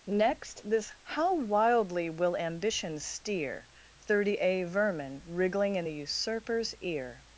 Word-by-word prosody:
Next 210 Hz, +4 st, +1 dB
this 220 Hz, 0 st, +1 dB
(how 345 Hz, +5 st, +1 dB
wildly 210 Hz, -, +3 dB
will 175 Hz, +2 st, +1 dB
ambition 170 Hz, 0 st, -1 dB
steer!) 155 Hz, 0 st, -4 dB, 0.3 s
Thirty 205 Hz, -1 st, +2 dB
A 185 Hz, 0 st, +3 dB
vermin 170 Hz, -8 st, -1 dB
wriggling 190 Hz, +3 st, +1 dB
in 175 Hz, -2 st, -1 dB
the 160 Hz, -1 st, -4 dB
usurper's 225 Hz, +10 st, -1 dB
ear. 130 Hz, -, -6 dB
190 Hz, 120 wpm, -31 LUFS, 165-215 Hz, 0.3 s, wildly